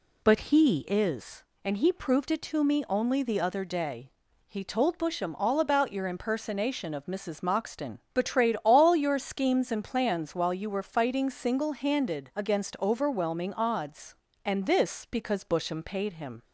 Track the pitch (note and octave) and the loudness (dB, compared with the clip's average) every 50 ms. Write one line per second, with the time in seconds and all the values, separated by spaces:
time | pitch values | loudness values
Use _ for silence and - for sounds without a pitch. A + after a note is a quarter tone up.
0 | _ _ _ _ _ G#3+ G#3+ - - - C#4+ D#4 D#4+ C4+ F3+ C#3 - - G3+ G#3 | _ _ _ _ _ 4 4 4 2 4 6 6 8 6 4 2 0 -2 0 0
1 | G#3+ F3+ C#3 A2+ - - - - _ _ _ _ _ G3+ G3+ G3 B3 F4 F4+ - | 2 0 -2 -4 -8 -14 -20 -20 _ _ _ _ _ -4 -2 2 2 0 0 0
2 | - - B3+ C#4 C4 - D#4+ D#4 - - - D4+ D4 C#4+ D4 D4 C4 - G3 G#3 | 0 2 2 2 2 0 -4 -4 -4 -4 0 0 2 2 2 0 0 0 0 0
3 | A3+ B3 C4 C#4 C4+ A3+ G#3+ G3 E3 F3+ F3 G3 F#3+ E3+ F3+ F3 E3 D3 B2+ A#2 | 0 0 0 0 0 0 0 0 0 -2 -2 -4 -6 -4 -4 -4 -2 -4 -6 -8
4 | C3 - _ _ _ _ _ _ _ _ - G3+ G3 - - A3 C4+ E4+ E4+ - | -12 -18 _ _ _ _ _ _ _ _ -10 -10 -8 -4 0 2 2 2 2 0
5 | E4 E4 D#4 - G3 E3 D3+ - F#3+ A3 C4+ D#4 D#4 B3+ C#4+ C#4 C#4 - - G3 | -4 -4 -2 -4 -6 -6 -4 -2 0 0 2 2 2 2 4 2 2 0 -2 -4
6 | F#3+ F#3 F3+ F3+ - A3 A3 A3 - - G3+ G3 G#3 C4 B3+ - - D#3+ D3+ C#3+ | -4 -4 -6 -6 -4 -4 -4 -4 -4 -6 -4 -2 -2 -2 -4 -4 -6 -6 -6 -6
7 | - - F#3 F#3+ - F3+ D#3 - - F3+ F#3+ A3+ - - - - D3 B2 G2+ - | -6 -6 -8 -6 -6 -10 -10 -4 -2 0 0 0 -2 -6 -12 -10 -8 -8 -8 -12
8 | _ _ _ B3+ B3 - - C4 A#3+ A#3 A3+ - - A3 A#3+ C#4 D#4 E4+ F4 D#4+ | _ _ _ -2 -2 0 2 2 2 2 2 2 4 6 8 8 8 8 6 4
9 | C#4+ C#4+ C#4+ C4+ - - - - C4+ C4 B3+ B3+ B3+ - A#3 G#3+ G3+ - - B3+ | 2 0 0 -2 -4 -8 -4 0 0 2 2 2 0 0 -2 -4 -4 -4 -2 0
10 | C4 A#3 F3+ E3+ D#3 C#3+ - F3+ F3 F3 F3+ F#3+ G3+ G#3+ G3 G3 F#3+ - - A#3 | 0 0 0 -2 -4 -6 -2 -2 0 0 0 -2 -4 -4 -4 -4 -6 -2 0 0
11 | A#3 B3 A#3+ C4+ C4+ C4+ - - - A#3+ B3 C4+ D4+ D4+ C#4+ - C4+ C#4+ D4 D4 | 2 2 0 0 -2 -2 -4 -4 -2 -2 0 0 0 -2 -4 -2 -2 0 0 0
12 | C4+ G3+ D#3+ C#3+ C#3 - _ G#3 G#3 G#3+ G#3 G3+ G3 - - - - G3 A#3+ A3+ | 0 -2 -4 -6 -8 -8 _ -6 0 0 0 0 -2 -6 -6 -4 -2 -2 0 0
13 | C#4+ D4 C4+ G3 E3+ D#3+ E3 E3+ F3 G3 G#3 - A3+ A#3 A3+ F#3 D3+ C#3+ D3 - | 0 0 0 0 0 0 0 -2 -4 -4 -2 -2 -2 -2 0 -2 -4 -6 -10 -18
14 | - - - _ _ _ _ _ _ G#3 G3 G3 F#3+ A3 F4 F#4+ - - - - | -20 -20 -20 _ _ _ _ _ _ -2 -2 -2 0 2 2 2 2 0 -2 -14
15 | - _ - A#3 G#3 - G#3+ F#3+ - _ E3+ D#3+ - - D#3+ D#3+ D#3+ - - F#3+ | -12 _ -6 -6 -2 -2 -4 -4 0 _ 0 0 0 -4 -8 -8 -8 -8 -6 -6
16 | G3+ G#3 F3 D#3+ D#3 C3 A#2 A2+ _ _ | -6 -6 -6 -8 -10 -10 -12 -14 _ _